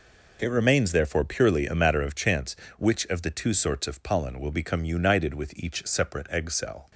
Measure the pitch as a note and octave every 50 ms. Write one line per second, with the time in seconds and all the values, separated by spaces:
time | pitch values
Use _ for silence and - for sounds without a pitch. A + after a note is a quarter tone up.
0 | _ - _ - _ - _ - - A#2+ B2 A#2+ A2 B2 C#3 C#3+ A#2 F2 D#2+ E2
1 | D2+ D2 - D#2 D2 - - - B2+ A2 F2 D2+ C#2+ - D#2 E2 E2 D#2+ D2+ D2
2 | C#2+ C#2 D2 - - A2 F2+ C#2+ C2 - - - - - - _ - A2 A2+ -
3 | - - F#2+ F2 E2+ - - - - A#2+ G#2 - - E2 C#2+ C#2 - - C#2+ -
4 | _ - G#2 F2 D2 B1+ B1 B1+ C#2 D2 D2 F2+ E2+ - F#2 E2 D#2+ D#2+ E2 F2
5 | F2 F#2+ G2+ G2 - D2 D2 D2+ D2 C#2 - - - F2 - - - - - -
6 | E2+ - - C#2+ C#2+ - E2+ E2+ D#2+ E2 - - - - - - - _ _